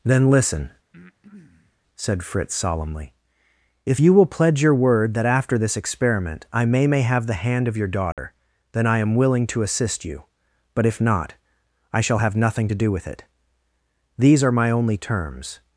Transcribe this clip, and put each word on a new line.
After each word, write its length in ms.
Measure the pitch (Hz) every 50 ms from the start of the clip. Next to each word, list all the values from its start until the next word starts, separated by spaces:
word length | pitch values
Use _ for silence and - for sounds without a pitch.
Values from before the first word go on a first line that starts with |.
| _
"Then 280 | 117 131 131 135 135
listen," 400 | 139 135 123 - - 76 71 67 - _ _ _ _ 170 180 180 _ _ _ 208 202 202 160 143 85 80 _ _ _ _ _ _ _
said 280 | - - - 101 90 85
Fritz 300 | - - 98 78 - -
solemnly. 600 | - - 92 82 80 78 78 78 78 73 67 _ _ _ _ _ _ _ _ _ _ _ _ _ _ _
"If 160 | 131 131 131
you 140 | 151 175 185
will 140 | 202 190
pledge 340 | - - - 165 165 156 139
your 140 | 147 156 147
word 400 | 127 127 127 120 110 110 113 107
that 100 | 117 113
after 320 | 120 123 131 127 - 131
this 180 | 113 110 107 -
experiment 680 | 113 - - - - 131 123 113 101 90 82 78 - - _ -
I 120 | 117 120
may 200 | 117 123 131 143
may 160 | 143 143 139
have 240 | 123 117 127 123 113
the 160 | 117 110 82
hand 260 | 92 123 123 123 127
of 100 | 117 107
your 100 | 110 104
daughter, 460 | 95 90 101 95 85 82 - 64 - _ _ _ _ _ _ _ _ -
then 120 | 113 113
I 140 | 113 113 113
am 160 | 107 107 110
willing 320 | 120 131 131 127 120 120
to 160 | 113 - 117 107
assist 420 | 98 - - 127 104 - - -
you; 200 | 85 71 69 - _ _ _ _ _ _ _ _ _ _
but 100 | 123 113
if 160 | 113 107 -
not, 320 | 113 117 110 87 78 - - _ _ _ _ _ _ _ _ _ _ _
I 100 | - 110
shall 180 | 110 - 120
have 180 | 104 113 107 98
nothing 320 | 110 117 113 - - 110
to 80 | 101 104
do 140 | 98 113 107
with 160 | 98 85 -
it. 200 | 76 60 - - _ _ _ _ _ _ _ _ _ _ _ _ _ _ _ _ _ _
These 240 | - 120 139 156 139
are 100 | 139 127
my 200 | 120 120 117 117
only 260 | 117 120 120 113 107
terms." 640 | 98 - - 117 98 82 73 64 64 - - - - _ _ _